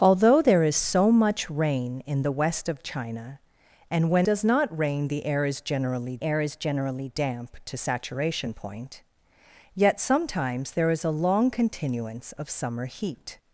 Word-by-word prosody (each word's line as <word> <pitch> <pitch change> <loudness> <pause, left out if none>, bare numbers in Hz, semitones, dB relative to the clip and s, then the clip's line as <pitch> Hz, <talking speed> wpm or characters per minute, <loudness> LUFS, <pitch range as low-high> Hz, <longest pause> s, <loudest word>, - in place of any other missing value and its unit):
Although 220 +10 +7
there 195 - +6
is 150 -2 +2
so 190 +6 +4
much 215 -2 +4
rain 135 -5 -2
in 140 -2 -1
the 145 - 0
west 155 +4 -1
of 160 -5 -4
China, 120 0 -8 0.5
and 165 -1 +2
when 180 +1 +4
does 210 +1 +1
not 245 - +2
rain 145 -2 -1
the 145 0 -5
air 145 -1 0
is 140 -1 -2
generally 125 -3 -4
air 155 -1 0
is 150 0 -3
generally 135 -4 -4
damp 125 -5 -4
to 130 - -8
saturation 125 +2 -3
point, 110 +6 -13 0.7
yet 200 +1 +3
sometimes 185 - -1
there 165 -1 +2
is 165 +1 -2
a 160 - +1
long 185 +10 +2
continuance 125 - -4
of 150 0 -10
summer 120 0 -5
heat. 165 - -9
150 Hz, 165 wpm, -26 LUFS, 130-180 Hz, 0.7 s, Although